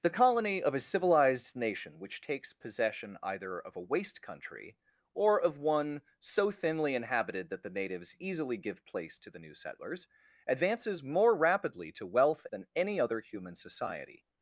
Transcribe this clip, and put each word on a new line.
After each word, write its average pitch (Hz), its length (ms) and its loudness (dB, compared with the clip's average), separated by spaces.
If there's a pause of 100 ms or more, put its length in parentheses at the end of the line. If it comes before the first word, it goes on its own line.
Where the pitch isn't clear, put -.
The 175 60 4
colony 214 540 4
of 143 100 2
a 139 60 0
civilized 151 760 4
nation 110 440 -4
which 98 220 -10
takes - 320 -6
possession 107 680 -4
either 92 380 -6
of - 160 -12
a 90 60 -6
waste 139 380 -2
country, 71 560 -14 (380)
or 208 260 4
of 151 200 0
one 147 420 0 (160)
so - 320 2
thinly 156 460 0
inhabited 113 540 -2
that - 120 -6
the 101 80 -10
natives 92 480 -6
easily 156 400 -4
give 98 280 -6
place 85 340 -8
to 101 120 -16
the 87 100 -16
new 78 140 -16
settlers, 98 520 -8 (400)
advances 175 560 0
more 196 320 4
rapidly 160 560 0
to 98 160 -10
wealth 131 400 4
than 95 280 -10
any 190 280 0
other 113 180 0
human 90 360 -12
society. 87 680 -6 (180)